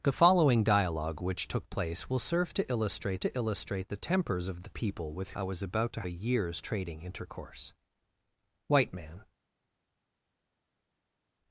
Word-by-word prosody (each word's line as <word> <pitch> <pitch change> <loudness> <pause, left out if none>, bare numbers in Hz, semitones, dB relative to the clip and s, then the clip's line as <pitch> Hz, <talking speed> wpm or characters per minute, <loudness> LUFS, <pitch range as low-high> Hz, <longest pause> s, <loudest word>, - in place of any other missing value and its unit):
The 140 -2 +2
following 165 -10 +7
dialogue 85 -7 +2
which 90 0 -1
took - - -3
place 85 +2 -2
will 130 - +1
serve 170 +8 +1
to 195 - +1
illustrate 105 -5 0
to - - 0
illustrate 105 -5 -2
the 105 - -5
tempers 100 - 0
of 90 -1 -7
the - - -14
people 85 -8 -4
with 95 +4 -7
I 100 - -3
was 95 -1 -3
about 110 +5 -1
to 115 - -5
a - - -4
year's 90 -2 -1
trading 85 -6 -4
intercourse: 90 0 -10 0.9
White - - +4
Man. 85 +3 -13
100 Hz, 145 wpm, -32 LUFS, 90-120 Hz, 0.9 s, following